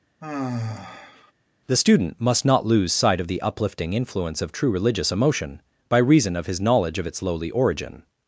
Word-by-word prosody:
The 130 Hz, -, 0 dB
student 210 Hz, -, +3 dB
must 125 Hz, +1 st, +2 dB
not 135 Hz, -4 st, +3 dB
lose 105 Hz, -7 st, +2 dB
sight 100 Hz, -5 st, +3 dB
of 90 Hz, -, -6 dB
the 90 Hz, -2 st, -4 dB
uplifting 85 Hz, +2 st, -4 dB
influence 95 Hz, -, -4 dB
of -, -, -6 dB
true -, -, -1 dB
religious 100 Hz, +1 st, 0 dB
emotion 90 Hz, -, -1 dB, 0.3 s
by 120 Hz, -, +4 dB
reason 125 Hz, -, +4 dB
of 85 Hz, -, -6 dB
his 95 Hz, 0 st, -4 dB
knowledge 100 Hz, -7 st, +1 dB
of 90 Hz, -, -5 dB
its 85 Hz, -, -8 dB
lowly 85 Hz, -3 st, -4 dB
origin. -, -, -2 dB
95 Hz, 165 wpm, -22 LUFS, 85-125 Hz, 0.3 s, by